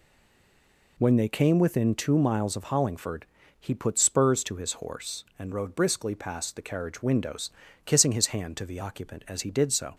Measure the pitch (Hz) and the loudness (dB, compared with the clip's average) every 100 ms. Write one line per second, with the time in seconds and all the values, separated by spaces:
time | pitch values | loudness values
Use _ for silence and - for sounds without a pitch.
0 | _ _ _ _ _ _ _ _ _ _ | _ _ _ _ _ _ _ _ _ _
1 | 123 123 110 - 147 170 170 131 113 110 | 4 6 4 2 4 6 4 4 2 2
2 | - 151 135 110 104 95 - 139 127 85 | 2 4 4 2 -2 -4 -2 0 0 -4
3 | - 80 - _ _ _ - 117 113 - | -8 -8 -12 _ _ _ -6 -2 -2 2
4 | - - 135 127 - 90 87 - - - | 2 4 4 2 -2 -6 -8 -8 -10 -10
5 | - - - - 95 101 98 87 180 - | -10 -12 -14 -12 -8 -6 -6 0 0 0
6 | 110 104 95 85 - - - 95 85 - | -4 -6 -8 -8 -8 -10 -10 -8 -8 -4
7 | 123 131 71 - - _ - _ - 147 | 0 2 0 -8 -12 _ -20 _ 2 4
8 | 147 113 - 107 85 82 90 90 98 - | 4 2 0 -2 -6 -10 -10 -8 -10 -10
9 | 90 82 - 92 98 98 143 - 69 | -14 -14 -10 -8 -4 0 2 0 -4